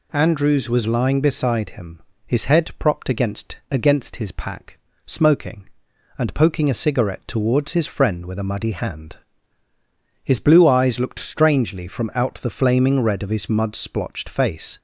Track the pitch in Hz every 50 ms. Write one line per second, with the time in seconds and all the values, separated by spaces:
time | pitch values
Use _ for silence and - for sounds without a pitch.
0 | _ _ - 143 151 170 165 139 143 147 147 139 127 123 117 123 107 113 113 120
1 | 127 131 135 139 135 147 - - - 123 117 113 104 - - - 87 82 82 -
2 | - _ _ _ _ - 120 113 - - 147 170 160 - - - - 156 - _
3 | - - 123 - 123 107 101 - - _ - - _ _ 143 127 104 147 143 143
4 | - - - - 117 98 - - - 101 95 87 _ - - _ _ _ _ _
5 | _ - - - 160 156 147 - - - - 101 98 - - _ _ _ _ _
6 | _ _ _ - 123 110 - - 151 170 - - 151 143 120 - - 156 139 135
7 | 113 101 - - _ - - 113 104 113 123 143 143 - - 175 156 - - -
8 | 139 110 90 87 87 90 92 95 98 98 98 98 104 113 104 - - 95 78 78
9 | 78 80 - - _ _ _ _ _ _ _ _ _ _ _ _ _ _ _ _
10 | _ _ _ _ _ - 131 - - 143 156 175 175 147 127 127 131 131 120 -
11 | 127 - - - - - - - 156 156 151 135 120 - 98 92 90 87 - -
12 | 117 107 - 127 123 131 _ - - 117 - - 131 123 123 127 131 135 139 135
13 | 117 110 101 92 104 95 110 104 - - 107 107 110 107 107 - - - - 107
14 | 92 - _ - - - - - 131 107 82 78 - - - -